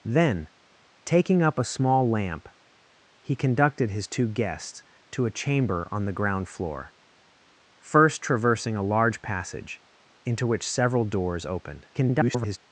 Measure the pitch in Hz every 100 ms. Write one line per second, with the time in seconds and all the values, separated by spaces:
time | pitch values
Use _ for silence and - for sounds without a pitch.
0 | 113 131 165 92 76 _ _ _ _ _
1 | - 170 180 185 160 - 120 - 131 131
2 | 123 110 95 80 - _ _ _ _ _
3 | _ _ - 135 131 123 147 - 117 104
4 | 98 - 117 107 101 78 - - _ _
5 | _ - 117 - - 139 117 90 85 104
6 | 101 92 101 95 95 - 87 71 65 _
7 | _ _ _ _ _ _ _ _ - 151
8 | 156 - - 123 120 113 117 110 98 107
9 | 113 107 - 95 87 - - - _ _
10 | _ _ - 113 120 110 - - 123 123
11 | 107 101 90 87 76 90 - 73 - -
12 | 127 131 - - 107 98 _